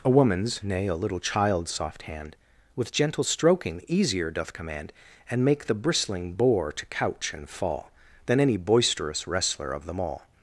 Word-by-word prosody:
A 130 Hz, -, +3 dB
woman's, 120 Hz, -5 st, +4 dB
nay 100 Hz, 0 st, -2 dB
a 85 Hz, -, -1 dB
little 95 Hz, +1 st, -3 dB
child's 100 Hz, -4 st, +1 dB
soft -, -, -5 dB
hand, 75 Hz, -1 st, -12 dB, 0.4 s
With -, -, -3 dB
gentle 150 Hz, 0 st, +1 dB
stroking 160 Hz, -, +3 dB
easier 155 Hz, -, +1 dB
doth -, -, -5 dB
command, 80 Hz, -1 st, -10 dB, 0.4 s
And 125 Hz, +1 st, +1 dB
make 145 Hz, +1 st, +3 dB
the 115 Hz, -, 0 dB
bristling 105 Hz, -, -1 dB
boar 120 Hz, +8 st, +3 dB
to -, -, -7 dB
couch -, -, -3 dB
and 75 Hz, -3 st, -13 dB
fall. -, -, -5 dB, 0.4 s
Than 125 Hz, +2 st, +4 dB
any 135 Hz, -6 st, +5 dB
boisterous 115 Hz, +6 st, +2 dB
wrestler 65 Hz, -, -1 dB
of 70 Hz, +3 st, -9 dB
them 85 Hz, +3 st, -7 dB
all. 90 Hz, -2 st, -6 dB
100 Hz, 175 wpm, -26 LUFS, 85-130 Hz, 0.4 s, any